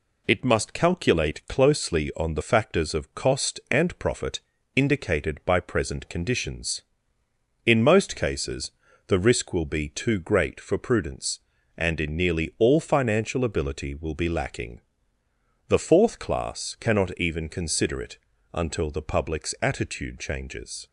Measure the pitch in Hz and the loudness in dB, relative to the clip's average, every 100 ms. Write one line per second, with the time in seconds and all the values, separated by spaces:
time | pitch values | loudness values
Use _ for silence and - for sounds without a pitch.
0 | _ _ - 113 127 110 - - 170 180 | _ _ 0 0 4 2 2 0 2 4
1 | - 87 78 - - - 135 151 - 82 | 2 4 2 -2 -6 4 4 4 0 0
2 | 73 - 82 78 - 110 - 87 78 80 | 0 -2 -2 -2 2 0 2 -2 0 -4
3 | 71 - 131 139 - - _ 131 175 - | -6 -2 0 2 -2 -8 _ 0 0 -2
4 | 80 60 65 - _ _ _ - 135 147 | -4 -4 -6 -8 _ _ _ 0 2 0
5 | - 78 80 73 - 90 - 82 71 71 | 0 -2 -2 -4 0 0 2 -2 -2 -6
6 | - 85 87 127 - 62 - - _ _ | -6 -6 -2 -2 -4 -8 -8 -8 _ _
7 | _ _ _ _ _ _ - 113 123 190 | _ _ _ _ _ _ 2 6 8 6
8 | - - 71 67 - 64 - _ _ _ | 4 -4 -4 -2 -6 -8 -10 _ _ _
9 | - 95 107 120 - 90 76 78 73 - | 0 4 4 2 0 -4 -2 -4 -4 -4
10 | - 104 80 101 71 - - 92 - 120 | -2 -2 2 2 2 -6 -6 -6 0 0
11 | 76 65 - - _ _ _ - 85 78 | 0 -8 -8 -10 _ _ _ -4 -2 0
12 | 76 78 90 82 80 _ 113 156 - 151 | -2 0 0 0 -2 _ 4 4 2 0
13 | 120 107 110 135 123 95 69 69 71 71 | 2 0 -2 -4 -2 -2 -4 -6 -8 -6
14 | 80 76 85 82 67 - 58 58 _ _ | -8 -2 -2 -2 -4 -8 -12 -12 _ _
15 | _ _ _ _ _ _ _ 95 - 165 | _ _ _ _ _ _ _ 0 6 6
16 | 226 - - 65 58 - - - 117 104 | 6 0 -4 -4 -4 -8 -12 -4 0 2
17 | 92 - 85 80 80 - 82 - 104 67 | 0 -2 -2 -2 -6 -6 -4 -2 -2 -2
18 | - - _ _ _ - 82 - 78 76 | -8 -14 _ _ _ -4 -4 -2 -4 -4
19 | - 87 69 80 - - 123 - - - | -2 -2 -2 -6 -6 -4 -4 -2 -6 -6
20 | 65 65 - 67 67 55 - - - | -10 -10 -8 -6 -8 -12 -12 -16 -14